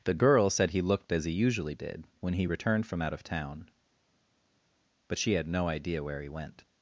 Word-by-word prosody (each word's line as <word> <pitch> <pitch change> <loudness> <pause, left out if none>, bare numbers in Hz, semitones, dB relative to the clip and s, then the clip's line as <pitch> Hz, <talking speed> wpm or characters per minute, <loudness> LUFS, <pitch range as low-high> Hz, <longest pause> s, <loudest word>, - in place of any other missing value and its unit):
The 90 - +1
girl 125 -6 +7
said 95 -2 +3
he 95 - +1
looked 100 +2 0
as 85 -2 +1
he 85 - -2
usually 95 -6 0
did 80 +2 -10
when 90 0 -2
he 95 0 0
returned 110 +6 0
from 90 -5 -4
out 75 -1 -2
of - - -11
town, 75 -2 -7 1.4
but - - -5
she - - +2
had 80 - +1
no 90 +1 -1
idea 80 0 -3
where 70 -1 -6
he 70 - -10
went. 75 0 -12
85 Hz, 210 wpm, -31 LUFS, 75-95 Hz, 1.4 s, girl